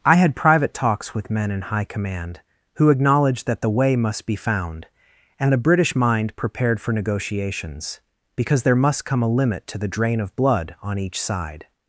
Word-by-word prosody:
I 160 - +8
had 175 -6 +5
private 155 -2 +4
talks 110 -4 -2
with 110 -3 -6
men 105 -2 -2
in 100 -1 -4
high 105 +2 -3
command, 90 -5 -7 0.4
who 150 0 +5
acknowledged 140 -2 +3
that 120 -4 -3
the 110 - 0
way 130 +4 +3
must 110 -2 -2
be 110 -2 -3
found, 85 -8 -4 0.5
and 135 0 +3
a - - +4
British 170 +6 +3
mind 115 -4 +1
prepared 115 0 -1
for 115 - -3
negotiations, 100 -7 -4 0.4
because 125 +1 +1
there 125 - +4
must 140 +3 +2
come 125 -1 -1
a 115 - +1
limit 115 -4 0
to - - -8
the 105 0 -4
drain 115 +3 -1
of 100 -2 -8
blood 130 -11 +1
on 100 0 -5
each 95 -2 -5
side. 80 -4 -5
115 Hz, 190 wpm, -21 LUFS, 100-130 Hz, 0.5 s, I